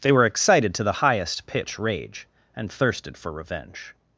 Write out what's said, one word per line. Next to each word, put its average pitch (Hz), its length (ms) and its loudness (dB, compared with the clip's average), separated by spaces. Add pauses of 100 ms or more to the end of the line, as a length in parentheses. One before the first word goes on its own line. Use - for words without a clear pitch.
They 139 100 4
were 123 140 6
excited 113 500 4
to 113 80 -4
the 101 180 2
highest 113 440 0
pitch - 320 -6
rage, 95 500 -6 (280)
and 110 160 -8
thirsted - 460 -2
for 85 140 -10
revenge. 78 640 -12 (220)